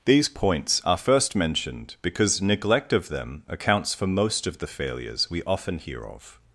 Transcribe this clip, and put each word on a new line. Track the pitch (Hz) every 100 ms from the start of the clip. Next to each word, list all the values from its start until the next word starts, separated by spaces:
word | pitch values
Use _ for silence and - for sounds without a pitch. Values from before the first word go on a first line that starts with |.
These | - 143 143
points | - 98 78 - - -
are |
first | 90 - 135 -
mentioned | 104 80 78 69 60 57 -
because | 92 - 104 90
neglect | 98 104 104 123 -
of | 110 -
them | 71 60 71 -
accounts | 80 - 104 - -
for | 95
most | 95 107 - 92
of | -
the | 80
failures | - 69 62 58 58 -
we | 85
often | - 95 - 87
hear | - 62
of. | 53 52 - - _